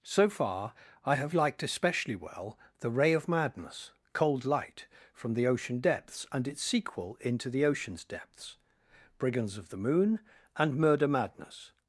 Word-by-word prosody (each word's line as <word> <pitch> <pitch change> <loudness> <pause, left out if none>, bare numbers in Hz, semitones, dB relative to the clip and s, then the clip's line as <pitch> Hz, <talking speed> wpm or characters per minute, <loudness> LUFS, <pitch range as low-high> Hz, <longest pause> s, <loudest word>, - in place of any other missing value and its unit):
So 200 +1 +5
far 100 - -3 0.3
I 140 +1 +4
have 145 +4 -3
liked 150 -5 +2
especially - - 0
well - - -12 0.2
"The 120 - -3
Ray 140 +7 +5
of 160 0 +1
Madness," 160 -6 -2 0.2
"Cold 140 -5 +2
Light," 145 +1 -2 0.2
"From 115 -2 -5
the 120 +1 +2
Ocean 125 0 0
Depths" - - 0
and 135 -1 -2
its 145 +1 -6
sequel 235 -4 -2
"Into 120 +1 -2
the 135 +4 +2
Ocean's 95 - -1
Depths," - - -12 0.6
"Brigands 120 -5 -1
of 90 -6 -14
the 95 - -10
Moon," 190 - +3 0.4
and 155 -3 +2
"Murder 150 -1 +5
Madness." 130 -7 -3
140 Hz, 155 wpm, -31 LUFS, 120-150 Hz, 0.6 s, So